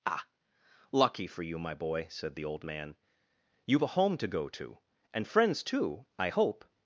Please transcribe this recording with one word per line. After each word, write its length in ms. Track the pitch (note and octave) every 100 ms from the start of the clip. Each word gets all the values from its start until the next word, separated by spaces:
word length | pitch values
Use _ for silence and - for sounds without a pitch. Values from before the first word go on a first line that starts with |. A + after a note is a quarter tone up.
"Ah! 220 | - D#2 - _ _ _ _ - -
lucky 360 | C3+ B2+ - F2+
for 160 | -
you, 160 | E2 E2
my 160 | E2
boy!" 320 | D2+ E2 D#2+ E2
said 240 | - D#2+
the 120 | D2
old 180 | D2+ D#2
man. 320 | D#2 D#2 D2 D2 _ _ _ _ _ _ -
"You've 160 | C#3+
a 100 | D3
home 240 | - G3 F3+
to 100 | G#2
go 220 | E2+ C#2
to, 300 | - B1 A#1 _ _ _
and 140 | A2 G#2+
friends, 340 | G#3+ A3+ -
too, 460 | - C4+ F#2 D2 - -
I 120 | F#2
hope?" 360 | G3+ F3+ - - _